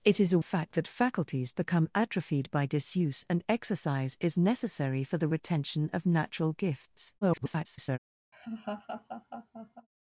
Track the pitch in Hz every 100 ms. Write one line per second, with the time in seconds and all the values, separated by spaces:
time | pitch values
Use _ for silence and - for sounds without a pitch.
0 | 214 202 185 175 - 175 160 - 160 -
1 | 247 - 160 135 127 - 170 175 156 202
2 | 226 190 - 143 135 147 139 151 143 180
3 | 160 135 - 175 - 233 - 190 151 139
4 | 131 - 175 170 180 254 233 - 139 131
5 | 135 165 156 156 - 160 139 151 151 180
6 | 180 165 - - 160 156 190 135 - -
7 | - _ 190 165 131 160 156 - - 127
8 | _ _ _ - 233 220 - 208 - -
9 | _ 226 _ 233 - 226 220 - _ _